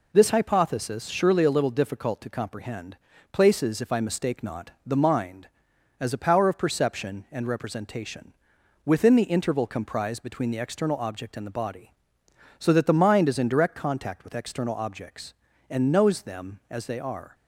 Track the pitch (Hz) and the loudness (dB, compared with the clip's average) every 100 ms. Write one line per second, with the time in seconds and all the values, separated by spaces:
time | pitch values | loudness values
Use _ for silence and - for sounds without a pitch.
0 | _ 190 214 226 - 196 165 113 - 110 | _ 6 6 4 2 2 2 -2 -6 -10
1 | - - 180 190 156 143 139 120 139 - | -8 0 2 4 4 2 0 0 -2 -2
2 | 120 104 113 - 107 104 120 113 87 - | -4 -6 -8 -8 -8 -8 -10 -10 -12 -18
3 | _ _ _ - 196 208 120 110 123 117 | _ _ _ 6 6 6 -2 -4 -4 -2
4 | 110 - 127 120 104 82 - _ 120 135 | -2 -4 -4 -4 -8 -10 -14 _ -2 2
5 | 156 143 92 92 92 _ _ _ _ _ | 2 2 -2 -16 -20 _ _ _ _ _
6 | 127 127 - 175 196 - 175 - 127 - | -6 -2 2 4 4 0 -4 -2 -2 -2
7 | 98 98 - 139 120 117 110 117 104 120 | -10 -12 -10 -8 -6 -6 -8 -10 -10 -10
8 | 107 - - _ _ _ _ _ - 156 | -12 -14 -18 _ _ _ _ _ 0 4
9 | 226 247 202 175 170 139 120 123 107 113 | 6 6 4 0 0 -2 -2 -4 -4 -4
10 | 104 117 123 - 120 113 123 - 156 139 | -6 -8 -12 -6 -4 -4 -8 -6 -4 -4
11 | 113 107 113 117 101 117 110 90 92 _ | -6 -8 -14 -12 -10 -8 -8 -10 -20 _
12 | _ _ _ _ - _ - 160 156 160 | _ _ _ _ -20 _ 2 4 4 4
13 | 190 208 151 131 120 131 170 - 147 135 | 6 6 4 2 0 2 0 -2 -6 -6
14 | 101 92 - 120 - - 120 107 110 98 | -8 -12 -12 -12 -10 -6 -6 -4 -8 -8
15 | 87 - - _ _ _ _ 131 131 175 | -16 -16 -20 _ _ _ _ 0 2 4
16 | 214 180 - 92 92 101 _ 120 - 120 | 4 2 -8 -14 -14 -18 _ -10 -8 -8
17 | 135 98 85 _ | -8 -10 -12 _